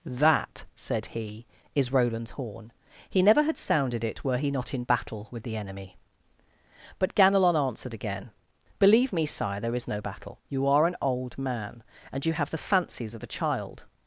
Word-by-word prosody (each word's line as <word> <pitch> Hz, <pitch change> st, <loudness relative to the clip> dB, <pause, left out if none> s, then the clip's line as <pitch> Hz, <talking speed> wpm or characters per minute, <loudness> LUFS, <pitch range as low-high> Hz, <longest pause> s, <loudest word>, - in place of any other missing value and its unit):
"That," 150 Hz, +5 st, +1 dB
said -, -, -1 dB
he, 110 Hz, 0 st, -8 dB, 0.3 s
"is 135 Hz, -3 st, +3 dB
Roland's 120 Hz, -3 st, 0 dB
horn; 115 Hz, -3 st, -10 dB, 0.4 s
he 185 Hz, -, +2 dB
never 215 Hz, +10 st, +6 dB
had 315 Hz, +1 st, -2 dB
sounded 125 Hz, -6 st, +3 dB
it 115 Hz, -, -5 dB
were 130 Hz, -2 st, 0 dB
he 145 Hz, +2 st, -1 dB
not 130 Hz, -3 st, -3 dB
in 125 Hz, -3 st, -4 dB
battle 115 Hz, -3 st, -2 dB
with 120 Hz, -2 st, -8 dB
the 110 Hz, -2 st, -6 dB
enemy." 95 Hz, -3 st, -9 dB, 1.0 s
But 185 Hz, -, -1 dB
Ganelon 190 Hz, -3 st, +5 dB
answered 130 Hz, -4 st, -1 dB
again: 100 Hz, 0 st, -7 dB, 0.5 s
"Believe 225 Hz, +6 st, +5 dB
me, 165 Hz, -4 st, 0 dB
Sire, 100 Hz, -8 st, +4 dB
there 115 Hz, +2 st, -3 dB
is 125 Hz, -1 st, +3 dB
no 105 Hz, -, -3 dB
battle. -, -, -10 dB
You 135 Hz, 0 st, -1 dB
are 145 Hz, +3 st, +5 dB
an 175 Hz, -, -2 dB
old 125 Hz, -2 st, -3 dB
man, 120 Hz, -4 st, -6 dB, 0.3 s
and 135 Hz, +1 st, -4 dB
you 165 Hz, -, +1 dB
have 150 Hz, -2 st, -2 dB
the 160 Hz, -, -4 dB
fancies 140 Hz, -, +3 dB
of 110 Hz, -, -11 dB
a -, -, -8 dB
child. -, -, -4 dB
125 Hz, 185 wpm, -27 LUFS, 115-155 Hz, 1.0 s, never